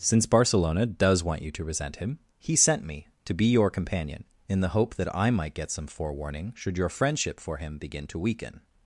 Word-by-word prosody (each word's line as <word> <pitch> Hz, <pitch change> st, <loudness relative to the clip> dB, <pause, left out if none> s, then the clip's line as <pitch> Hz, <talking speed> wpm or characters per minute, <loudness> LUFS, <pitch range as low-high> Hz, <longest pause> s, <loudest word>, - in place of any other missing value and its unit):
Since 110 Hz, +5 st, +5 dB
Barcelona 115 Hz, -4 st, +4 dB
does 95 Hz, -4 st, +3 dB
want 80 Hz, -4 st, -4 dB
you 80 Hz, -, -8 dB
to 80 Hz, +2 st, -8 dB
resent 80 Hz, -1 st, -5 dB
him, 125 Hz, +8 st, -6 dB, 0.2 s
he 160 Hz, -, -2 dB
sent 155 Hz, 0 st, +7 dB
me 75 Hz, -1 st, -11 dB, 0.2 s
to -, -, -4 dB
be 105 Hz, -, +2 dB
your 115 Hz, -4 st, +5 dB
companion 90 Hz, -5 st, -5 dB, 0.3 s
in 95 Hz, -1 st, +1 dB
the 95 Hz, -, +1 dB
hope 110 Hz, +5 st, +1 dB
that 90 Hz, -4 st, -4 dB
I 105 Hz, +6 st, +3 dB
might 85 Hz, -12 st, -1 dB
get -, -, -8 dB
some 80 Hz, -, -4 dB
forewarning 75 Hz, -, -8 dB
should 95 Hz, -, -6 dB
your 90 Hz, -1 st, 0 dB
friendship 140 Hz, +2 st, -1 dB
for 80 Hz, -, -7 dB
him 75 Hz, 0 st, -10 dB
begin 70 Hz, 0 st, -10 dB
to -, -, -10 dB
weaken." 110 Hz, +6 st, -4 dB
90 Hz, 215 wpm, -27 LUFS, 80-110 Hz, 0.3 s, sent